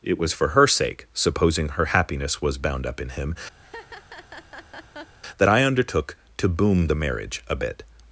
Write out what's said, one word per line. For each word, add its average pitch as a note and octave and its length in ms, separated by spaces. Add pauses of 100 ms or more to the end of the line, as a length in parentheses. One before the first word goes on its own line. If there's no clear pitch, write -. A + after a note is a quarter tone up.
It F2 140
was E2 160
for - 160
her C#3 180
sake, - 460
supposing E2 560
her D#2 160
happiness D2 560
was C#2 160
bound C2+ 280
up B1 140
in B1+ 100
him, D2 260 (2000)
that G2 120
I A2 160
undertook B2+ 540 (200)
to G2+ 120
boom F2+ 380
the D2+ 80
marriage B1 520
a - 80
bit. - 280 (300)